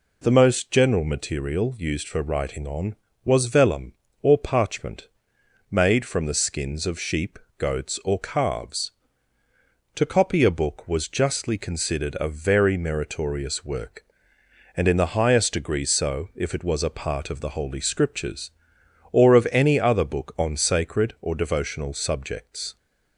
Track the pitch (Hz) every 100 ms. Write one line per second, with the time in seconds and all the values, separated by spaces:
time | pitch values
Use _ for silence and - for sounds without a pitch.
0 | _ _ 120 127 127 123 - 127 131 101
1 | 78 71 - 76 69 82 120 120 82 71
2 | - 80 73 73 69 - 71 73 101 107
3 | _ _ 120 131 123 147 123 71 65 _
4 | _ _ - 143 - 127 104 - - -
5 | - _ _ _ _ _ _ 101 92 120
6 | 120 92 76 73 - - 69 78 90 82
7 | - 82 - - _ _ 73 67 69 -
8 | - 98 - 147 123 58 57 - - _
9 | _ _ _ _ _ _ _ _ _ -
10 | 147 185 185 180 113 82 76 - - 82
11 | - - 135 - - 107 - 85 - 78
12 | 73 - 78 76 87 101 101 92 82 78
13 | 73 - 73 71 69 - - 65 57 -
14 | _ _ _ _ _ _ _ - 90 90
15 | 87 107 117 123 - 85 71 73 69 -
16 | 76 67 85 - 85 87 87 78 80 -
17 | 80 71 - - 73 78 69 67 - -
18 | 147 - 69 - - _ _ _ _ _
19 | _ 120 123 123 117 123 147 143 110 107
20 | 73 71 - - 80 73 - 87 85 -
21 | 113 - 82 78 82 78 76 - 69 69
22 | - 76 67 - _ - - - _ _
23 | _